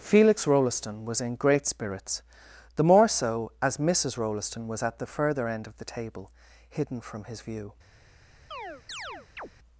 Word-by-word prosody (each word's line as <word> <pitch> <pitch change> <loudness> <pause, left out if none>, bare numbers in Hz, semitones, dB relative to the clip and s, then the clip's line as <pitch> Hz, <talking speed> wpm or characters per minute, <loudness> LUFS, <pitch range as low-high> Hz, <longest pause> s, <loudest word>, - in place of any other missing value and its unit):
Felix 215 -3 +6
Rolleston 120 -6 +1
was 115 0 -2
in 120 0 -5
great 140 +2 +3
spirits, 100 -4 -4 0.5
the 150 - +2
more 190 +7 +9
so 115 - -1
as 135 0 +1
Missus 150 -5 +1
Rolleston 110 0 -5
was 110 -1 -6
at 115 0 -3
the - - -7
further 150 -5 -2
end 110 -1 -6
of 110 - -19
the - - -14
table, 110 - -11 0.4
hidden 130 -5 -6
from 110 -2 -13
his 115 -3 -12
view. 110 -2 -11
115 Hz, 145 wpm, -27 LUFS, 110-145 Hz, 0.5 s, more